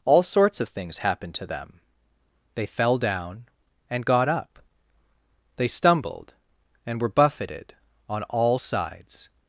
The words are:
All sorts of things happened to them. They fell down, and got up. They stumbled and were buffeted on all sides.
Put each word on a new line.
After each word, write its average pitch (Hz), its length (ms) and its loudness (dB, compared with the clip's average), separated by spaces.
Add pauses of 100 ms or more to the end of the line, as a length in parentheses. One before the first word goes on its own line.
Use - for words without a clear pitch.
All 156 200 6
sorts - 360 2
of 113 100 -4
things 87 300 -10
happened 90 360 -4
to 98 100 -8
them. 73 280 -10 (800)
They 110 100 -4
fell 120 320 0
down, 98 480 -6 (440)
and 123 160 -6
got 127 220 4
up. - 320 -6 (1000)
They 123 100 0
stumbled 139 680 0 (520)
and 117 140 -6
were 117 100 -2
buffeted - 640 0 (360)
on 107 140 -4
all 117 340 2
sides. - 760 -8 (180)